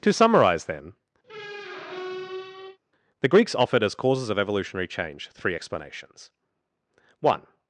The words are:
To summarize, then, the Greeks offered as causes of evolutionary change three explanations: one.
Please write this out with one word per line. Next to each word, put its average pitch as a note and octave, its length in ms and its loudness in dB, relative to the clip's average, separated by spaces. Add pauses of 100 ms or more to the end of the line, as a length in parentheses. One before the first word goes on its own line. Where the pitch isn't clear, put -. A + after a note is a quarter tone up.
To G#3 100 4
summarize, D3+ 540 6
then, D2+ 280 -10 (2250)
the - 80 0
Greeks G#3+ 260 4
offered A#2+ 280 2
as G2+ 120 0
causes C3 340 0
of G2+ 80 0
evolutionary G2 500 -2
change D2+ 460 -10
three F#2 220 -12
explanations: - 760 -12 (920)
one. A2 300 0 (180)